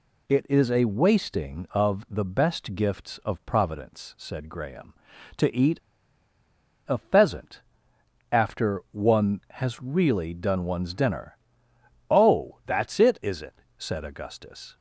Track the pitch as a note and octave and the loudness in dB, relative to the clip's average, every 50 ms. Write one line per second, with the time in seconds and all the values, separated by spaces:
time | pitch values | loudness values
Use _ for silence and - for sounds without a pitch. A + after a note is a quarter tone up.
0 | _ _ _ _ _ - C3+ C3+ - - C#3 C#3 C3+ A#2 A#2+ B2 B2 A2 G2 A2 | _ _ _ _ _ 0 0 0 2 2 2 2 4 4 2 2 2 2 2 2
1 | D#3 G3+ A3+ G3 - - - G2 D2+ C#2 C#2 D#2+ F2+ - - G2+ G#2 G#2 G2+ G2 | 2 4 4 2 0 -2 -6 -6 -6 -4 -8 -10 -10 -4 0 0 2 2 0 -4
2 | A2 _ G#2+ A2 G2+ F#2 F#2+ B2 D3 E3+ - - - - G2 F#2 G#2+ G2+ F#2+ - | -8 _ -4 -4 -4 -2 0 0 0 0 0 -6 -10 -8 -2 0 0 0 0 -4
3 | - - - - _ A2 F#2+ - _ - - A2+ G2 E2 D#2 D2 B1+ - _ - | -10 -18 -18 -8 _ -6 -6 -6 _ -2 0 0 0 0 -4 -10 -12 -16 _ -20
4 | - - - _ - - F#2 D#2 D#2 D#2+ E2 E2+ D#2 C#2 B1+ G#1+ - - - _ | -20 -20 -20 _ -12 -10 -10 -10 -10 -10 -10 -10 -10 -10 -12 -16 -18 -20 -20 _
5 | _ _ - - - - - - D#3 - - B2 C3 D3+ E3+ - _ _ _ _ | _ _ -20 -20 -20 -20 -4 -2 -2 0 2 2 2 2 2 -2 _ _ _ _
6 | _ _ _ _ _ _ _ _ _ _ _ _ _ _ _ _ _ - C3+ A2+ | _ _ _ _ _ _ _ _ _ _ _ _ _ _ _ _ _ -6 -6 -6
7 | _ _ - G3 G#3+ C#3+ F#2 D2 - _ - - _ _ _ _ _ _ _ _ | _ _ 4 4 4 4 0 -10 -12 _ -20 -20 _ _ _ _ _ _ _ _
8 | _ _ _ _ _ _ - A#2 A2 G2 - - A#2 G#2 G2 F#2+ - _ - G#2 | _ _ _ _ _ _ 2 2 2 2 0 -2 0 0 0 -4 -8 _ -8 0
9 | G2+ A2+ A2 G#2+ G#2 G2+ G2+ F#2 _ _ - - C3 B2+ - - B2+ B2+ C#3 F3+ | 2 4 4 4 4 2 0 -2 _ _ -8 -6 -4 -4 -4 -6 -10 -4 0 2
10 | F#3 D3 A#2 F#2 D#2+ E2 F2 E2+ F2+ G2 F#2+ F#2 F2 F2 F2+ F2 F2+ E2+ F2+ - | 2 2 2 0 -2 -6 -8 -4 -2 0 0 0 0 -2 -2 -4 -4 -6 -2 0
11 | C#3 B2 E2 B1+ - - - _ _ _ _ _ _ _ _ _ _ _ _ _ | 0 0 0 -4 -8 -14 -20 _ _ _ _ _ _ _ _ _ _ _ _ _
12 | _ _ - F#3+ A3 A3+ C3+ D#2+ C2 - - _ _ - - G2 A#2+ - - - | _ _ 4 6 6 6 4 2 -2 -10 -16 _ _ -4 -4 -4 -4 -4 2 4
13 | G#3+ B3+ A3 - - G#2 F#2+ D#2+ D#2 C2+ _ _ _ _ _ _ - - - D#2 | 4 4 4 0 -6 -6 -6 -6 -10 -16 _ _ _ _ _ _ -8 -6 -6 -6
14 | D2 D2 C#2 - C#2+ - - - - - - - - - - _ | -6 -10 -12 -12 -12 -12 -14 -16 -20 -20 -20 -20 -20 -20 -20 _